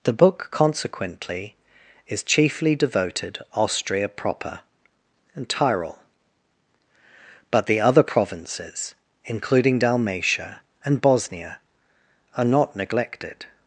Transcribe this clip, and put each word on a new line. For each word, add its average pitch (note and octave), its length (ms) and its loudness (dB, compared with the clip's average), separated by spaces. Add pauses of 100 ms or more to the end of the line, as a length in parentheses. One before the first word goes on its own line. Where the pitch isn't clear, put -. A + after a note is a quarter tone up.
The B2 100 2
book F#3 360 4
consequently G2 1040 -4 (520)
is G#2 160 -6
chiefly D#3 500 2
devoted G2 640 -2 (140)
Austria G2+ 540 -2
proper - 520 -6 (760)
and C3 100 -10
Tyrol, G2 520 -2 (1500)
but A2+ 160 2
the G#2+ 160 2
other B2+ 200 6
provinces, - 920 -4 (320)
including B2+ 520 2
Dalmatia A2 840 0 (240)
and C#3 180 0
Bosnia, F#2 560 0 (760)
are B2 80 0
not C3 320 2
neglected. G2 720 -6 (200)